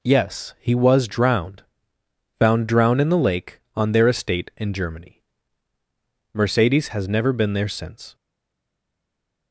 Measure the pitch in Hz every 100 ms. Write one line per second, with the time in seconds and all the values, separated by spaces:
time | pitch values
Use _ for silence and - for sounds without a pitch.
0 | 123 131 95 - - _ - 120 123 135
1 | 117 113 123 113 85 95 _ _ _ _
2 | _ _ _ _ 113 117 110 117 117 127
3 | 151 180 120 92 - - _ - 107 110
4 | 117 120 - 87 - _ 104 95 87 82
5 | 85 _ _ _ _ _ _ _ _ _
6 | _ _ _ 107 101 - 117 143 - 110
7 | 95 107 123 123 107 101 104 - - 117
8 | - _ _ _ _ _ _ _ _ _
9 | _ _ _ _ _